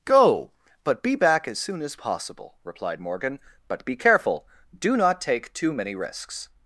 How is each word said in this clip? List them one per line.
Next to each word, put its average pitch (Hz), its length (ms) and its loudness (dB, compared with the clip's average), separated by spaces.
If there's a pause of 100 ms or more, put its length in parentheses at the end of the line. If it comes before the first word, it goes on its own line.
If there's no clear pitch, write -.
"Go, 220 460 6 (320)
but - 200 -2
be 262 120 2
back 160 320 2
as 110 120 -8
soon 185 220 -6
as 147 140 -8
possible," - 680 -8
replied 85 380 -8
Morgan, 92 380 -6 (280)
"but - 180 -6
be 127 120 -4
careful; 175 500 2 (300)
do 233 180 0
not 185 260 2
take 120 320 -4
too 160 200 -2
many 101 220 -6
risks." - 540 -10 (160)